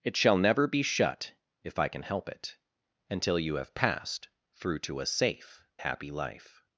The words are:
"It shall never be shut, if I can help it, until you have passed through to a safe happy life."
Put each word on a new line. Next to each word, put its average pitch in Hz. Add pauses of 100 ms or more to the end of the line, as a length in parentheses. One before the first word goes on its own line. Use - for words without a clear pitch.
"It 120
shall 107
never 117
be 143
shut, - (300)
if -
I 78
can -
help -
it, - (520)
until 92
you 78
have 67
passed - (240)
through 82
to 69
a 67
safe - (160)
happy 71
life." 73 (160)